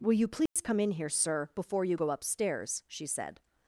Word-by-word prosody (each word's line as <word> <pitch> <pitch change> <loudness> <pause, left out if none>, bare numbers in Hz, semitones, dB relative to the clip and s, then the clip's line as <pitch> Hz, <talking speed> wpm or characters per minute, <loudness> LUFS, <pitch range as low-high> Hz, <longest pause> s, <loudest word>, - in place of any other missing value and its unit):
"Will 225 +1 +4
you 225 +1 +4
please 320 - +1
come 230 -7 0
in 205 0 +2
here, 160 -4 -4
sir, 150 -1 +2
before 190 +2 -1
you 180 -1 +2
go 160 -4 +1
upstairs?" 140 - -1
she - - -9
said. - - -4
190 Hz, 210 wpm, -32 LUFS, 155-225 Hz, -, Will